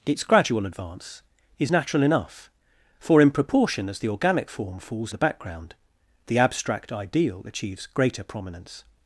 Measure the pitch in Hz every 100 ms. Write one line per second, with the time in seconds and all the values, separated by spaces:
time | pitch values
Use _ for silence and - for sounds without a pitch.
0 | - 143 - 220 - 110 98 - 87 90
1 | - - _ _ _ _ 143 170 143 156
2 | 139 151 85 - - _ _ _ _ _
3 | - 156 143 143 143 269 240 - 98 98
4 | 113 104 180 180 - - 98 92 - 110
5 | 113 - 156 - 95 82 80 - _ _
6 | _ _ - 117 127 - - 107 - 110
7 | 98 156 156 92 107 - 104 95 - -
8 | 131 - 95 110 95 87 - - _ _